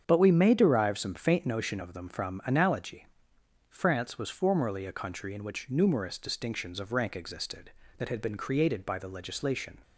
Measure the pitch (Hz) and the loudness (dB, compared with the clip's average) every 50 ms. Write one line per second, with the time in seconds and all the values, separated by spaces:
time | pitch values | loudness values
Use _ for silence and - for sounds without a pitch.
0 | _ - 165 165 190 196 175 165 185 214 247 214 233 170 131 113 107 104 101 - | _ 4 6 8 8 8 8 8 8 6 8 8 6 6 6 6 4 2 0 -2
1 | - 101 90 - - 160 170 180 - 123 113 113 107 - 110 98 90 87 87 - | -6 -8 -8 -2 2 2 2 2 0 -2 -2 -2 -2 -4 -6 -6 -8 -8 -10 -12
2 | 90 87 - - 101 92 95 98 - - 131 151 180 190 143 92 - - - - | -12 -8 -6 -6 -4 -4 -6 -6 -2 0 2 2 4 2 0 -2 -6 -12 -16 -16
3 | - _ _ _ _ _ _ _ _ _ _ _ _ _ _ - - 180 151 120 | -20 _ _ _ _ _ _ _ _ _ _ _ _ _ _ 0 0 2 2 0
4 | 120 - - - 110 - - - 185 190 196 170 131 110 98 95 95 95 - - | -2 -6 -8 -8 -8 -10 -6 -2 0 2 2 2 0 0 -2 -4 -6 -8 -8 -8
5 | - 92 87 - - 98 98 101 101 104 101 - - - 127 151 196 202 156 110 | -8 -8 -8 -8 -10 -10 -10 -8 -10 -8 -10 -10 -10 -4 2 2 4 4 2 0
6 | 95 87 - - - - - - - 117 107 - - 87 87 98 98 101 117 127 | -2 -6 -8 -10 -10 -10 -8 -6 -6 -6 -6 -6 -8 -10 -10 -10 -8 -2 0 0
7 | 117 98 - 92 82 - 87 85 - - - 87 85 - - - - - - - | 0 -2 -4 -10 -12 -12 -10 -10 -10 -10 -12 -16 -16 -20 -20 -20 -20 -20 -10 -10
8 | - - 127 110 107 110 104 107 - - 135 143 160 160 127 92 95 - 95 92 | -6 -6 -6 -4 -4 -6 -6 -6 -4 -2 0 2 2 2 0 -2 -4 -6 -6 -6
9 | 92 95 95 92 87 - - - - 139 131 - - 87 85 - - _ _ | -8 -10 -12 -12 -10 -10 -10 -6 -4 -4 -4 -4 -6 -12 -14 -20 -20 _ _